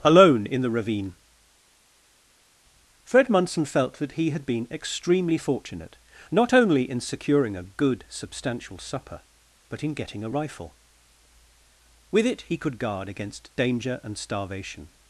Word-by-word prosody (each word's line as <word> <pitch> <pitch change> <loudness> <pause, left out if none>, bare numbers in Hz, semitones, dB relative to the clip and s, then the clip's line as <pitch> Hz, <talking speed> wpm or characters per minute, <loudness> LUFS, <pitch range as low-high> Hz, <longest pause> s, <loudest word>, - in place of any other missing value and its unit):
ALONE 150 - +9
IN 130 +3 -2
THE 125 - 0
RAVINE 105 -5 -3 1.9
Fred 260 +2 +6
Munson 180 -6 +2
felt 135 -2 0
that 145 -3 -5
he 165 0 0
had 145 -2 -6
been 120 -2 -2
extremely 170 +2 0
fortunate, 110 - -5 0.3
not 240 +3 +3
only 170 - +6
in 125 -2 -4
securing 135 -5 0
a 90 - -10
good, 120 +8 -1
substantial - - -8
supper, - - -10 0.5
but - - -10
in 150 0 -3
getting 110 -5 -8
a 110 - -6
rifle. 115 - -6 1.4
With 220 +5 +4
it 250 - -1
he 170 - -4
could 150 -8 -5
guard 100 -2 -5
against 100 +1 -11
danger 125 0 -1
and 105 -2 -10
starvation. 100 -2 -8
130 Hz, 140 wpm, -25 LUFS, 105-160 Hz, 1.9 s, ALONE